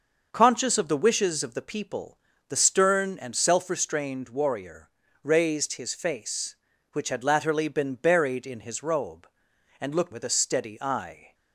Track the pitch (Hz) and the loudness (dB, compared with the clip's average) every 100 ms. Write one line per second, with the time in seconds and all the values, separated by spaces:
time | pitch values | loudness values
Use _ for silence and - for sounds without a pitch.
0 | _ _ _ - 240 240 262 214 151 147 | _ _ _ 6 6 6 0 0 0 2
1 | 226 226 190 151 135 123 - 214 202 117 | 2 2 -2 -2 -6 -8 -8 -8 -6 -8
2 | 85 _ _ _ _ 139 - - 190 196 | -8 _ _ _ _ 2 2 4 4 4
3 | 196 185 123 113 - 175 - 170 - 151 | -2 -8 -8 0 4 2 2 -4 -2 -4
4 | 143 131 120 123 147 113 87 78 - _ | -4 -8 -6 -2 -2 -2 -8 -18 -20 _
5 | _ _ 135 160 165 151 - - 120 - | _ _ 2 4 4 -2 -4 -6 -10 -6
6 | 175 127 - - - - _ _ _ 147 | -6 -6 -8 -8 -8 -12 _ _ _ -6
7 | - 127 131 151 151 151 156 151 139 131 | -4 -2 2 2 2 0 0 -2 -2 0
8 | 165 175 139 127 131 120 110 110 147 160 | 4 4 2 -2 -8 -12 -10 -8 -2 -2
9 | 101 82 - _ _ _ _ _ 135 160 | -2 -12 -20 _ _ _ _ _ -2 -2
10 | 170 113 120 - - 135 110 107 139 123 | -2 -6 -2 -2 0 -2 -2 -8 -4 -4
11 | 87 80 - _ _ | -4 -16 -20 _ _